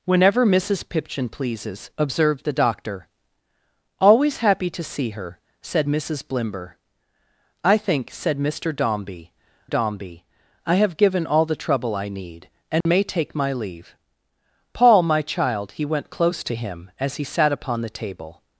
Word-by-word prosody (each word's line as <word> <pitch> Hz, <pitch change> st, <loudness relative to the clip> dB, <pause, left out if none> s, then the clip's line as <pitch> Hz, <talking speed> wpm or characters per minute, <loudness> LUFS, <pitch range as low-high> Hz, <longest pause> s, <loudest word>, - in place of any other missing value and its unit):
"Whenever 195 Hz, +6 st, +5 dB
Missus 195 Hz, 0 st, +2 dB
Pipchin 145 Hz, -6 st, -4 dB
pleases," 115 Hz, -6 st, -7 dB
observed 150 Hz, 0 st, +1 dB
the 150 Hz, -, -2 dB
Doctor. 110 Hz, -, -1 dB, 0.9 s
"Always 245 Hz, +9 st, +7 dB
happy 195 Hz, -5 st, +2 dB
to 170 Hz, -, -6 dB
see 135 Hz, -6 st, -4 dB
her," 95 Hz, -4 st, -10 dB, 0.2 s
said 155 Hz, -4 st, -1 dB
Missus 150 Hz, 0 st, -2 dB
Blimber. 100 Hz, -10 st, -6 dB, 0.9 s
"I 200 Hz, +3 st, +7 dB
think," 185 Hz, -, -1 dB
said 145 Hz, -2 st, -3 dB
Mister 150 Hz, +3 st, -2 dB
Dombey 100 Hz, -, -4 dB, 0.3 s
Dombey, 100 Hz, -6 st, -4 dB, 0.4 s
"I 170 Hz, -, +3 dB
have 195 Hz, -4 st, +2 dB
given 190 Hz, -4 st, +3 dB
all 160 Hz, +1 st, +3 dB
the 160 Hz, 0 st, -2 dB
trouble 125 Hz, -8 st, -1 dB
I 100 Hz, +1 st, -4 dB
need, 90 Hz, -4 st, -11 dB, 0.2 s
and 165 Hz, +1 st, +1 dB
may 185 Hz, +4 st, +4 dB
take 165 Hz, -5 st, -4 dB
my 140 Hz, -1 st, 0 dB
leave. 95 Hz, -9 st, -8 dB, 0.8 s
Paul, 230 Hz, -6 st, +8 dB
my 155 Hz, -2 st, +2 dB
child," 110 Hz, -9 st, -2 dB
he 150 Hz, -, -4 dB
went 150 Hz, -1 st, -3 dB
close 170 Hz, 0 st, 0 dB
to 120 Hz, -, -4 dB
him, 90 Hz, -5 st, -8 dB
as 135 Hz, +1 st, -2 dB
he 145 Hz, -, -4 dB
sat 150 Hz, +1 st, +2 dB
upon 120 Hz, -4 st, -3 dB
the 110 Hz, -1 st, -7 dB
table. 80 Hz, -4 st, -10 dB
145 Hz, 155 wpm, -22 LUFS, 105-170 Hz, 0.9 s, Paul